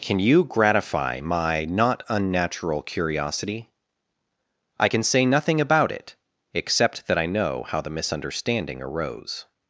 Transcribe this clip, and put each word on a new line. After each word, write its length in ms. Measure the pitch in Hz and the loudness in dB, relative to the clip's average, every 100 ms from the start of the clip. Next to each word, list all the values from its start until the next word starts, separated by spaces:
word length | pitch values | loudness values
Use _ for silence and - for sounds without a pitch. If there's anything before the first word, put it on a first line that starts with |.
"Can 160 | - 98 | 0 2
you 260 | 104 160 | 6 4
gratify 760 | 170 113 107 107 - 78 67 64 | 4 4 4 4 0 -2 -2 -4
my 420 | 78 85 80 80 | -2 0 0 0
not 360 | 78 95 120 123 - | 0 2 2 2 -2
unnatural 720 | 107 95 90 87 - 87 76 | -2 0 0 0 -2 -2 -4
curiosity?" 880 | - - 80 76 73 - 98 110 117 _ _ _ _ _ _ _ _ _ _ - | -4 -4 -2 -2 -2 -4 -6 -8 -12 _ _ _ _ _ _ _ _ _ _ 0
"I 80 | |
can 180 | 107 113 | 2 2
say 220 | 110 131 | 2 2
nothing 340 | 127 139 160 156 | 4 2 2 0
about 320 | 139 156 131 | 2 2 2
it, 240 | - - - _ _ _ | -2 -12 -20 _ _ _
except 540 | 87 - - 117 - - | -6 -2 2 2 0 -2
that 100 | 85 | 0
I 80 | 82 | 0
know 380 | 101 87 64 | 0 -2 -2
how 160 | - 78 | -4 -4
the 100 | 76 | -4
misunderstanding 920 | 78 - 76 69 - - 117 71 64 | -6 -4 -4 -6 -6 -2 -2 -4 -8
arose." 640 | 65 78 73 57 - - - _ | -6 -4 -4 -6 -12 -14 -14 _